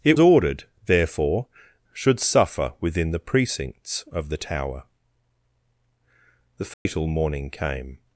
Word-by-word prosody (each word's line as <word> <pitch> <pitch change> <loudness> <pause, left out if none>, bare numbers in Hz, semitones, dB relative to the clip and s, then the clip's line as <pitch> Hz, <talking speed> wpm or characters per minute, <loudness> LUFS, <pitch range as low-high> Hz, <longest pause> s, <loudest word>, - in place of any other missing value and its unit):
It 155 0 +6
ordered, 165 - +6 0.2
therefore, 85 -4 +2 0.5
should 130 -2 +2
suffer - - +2
within 85 -1 -1
the 85 0 -5
precincts 125 - -2
of 80 -3 -6
the 75 - -5
Tower. 65 -1 -6 1.7
The - - -6
fatal 80 0 -5
morning 75 -3 -3
came. 65 -1 -7
80 Hz, 110 wpm, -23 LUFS, 70-90 Hz, 1.7 s, It